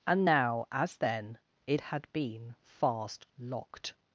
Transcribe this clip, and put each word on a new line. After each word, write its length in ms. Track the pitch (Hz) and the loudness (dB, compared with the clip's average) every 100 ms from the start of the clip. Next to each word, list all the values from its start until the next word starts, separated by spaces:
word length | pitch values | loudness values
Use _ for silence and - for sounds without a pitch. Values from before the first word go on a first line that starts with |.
| - | 2
And 180 | 185 | 4
now, 420 | 185 151 123 117 - | 6 6 4 0 -2
as 260 | 131 175 | -2 -2
then, 420 | - 120 113 107 117 _ _ | 0 -2 -2 -6 -14 _ _
it 160 | - 147 | -2 -2
had 260 | - 151 - | 0 -6 -4
been 440 | 156 131 110 117 120 | -4 -4 -6 -14 -16
fast 640 | _ - 135 113 107 - - - | _ 0 2 2 -6 -10 -16 -14
locked. 560 | 123 127 - - - - _ | -8 -8 -10 -12 -12 -14 _